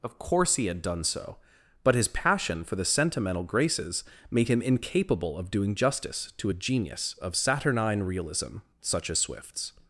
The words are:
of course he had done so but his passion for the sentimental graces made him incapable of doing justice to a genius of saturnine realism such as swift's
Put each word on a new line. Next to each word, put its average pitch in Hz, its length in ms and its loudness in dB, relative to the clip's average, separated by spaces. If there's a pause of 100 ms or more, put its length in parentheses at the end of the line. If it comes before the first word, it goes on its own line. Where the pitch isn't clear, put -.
of - 140 -10
course - 380 2
he 127 100 0
had 87 160 -2
done 85 220 -2
so - 340 -4 (460)
but 127 120 8
his 120 120 4
passion 170 560 0
for - 120 -4
the 92 100 -2
sentimental 104 580 0
graces 107 600 0 (260)
made 117 180 2
him 120 140 4
incapable 120 760 0
of 92 140 -6
doing 101 240 2
justice - 580 -2
to - 160 -2
a 98 60 2
genius 101 640 -2
of 90 220 -6
saturnine 117 640 2
realism 90 560 -4 (220)
such - 300 -4
as 80 80 -2
swift's - 640 -6 (120)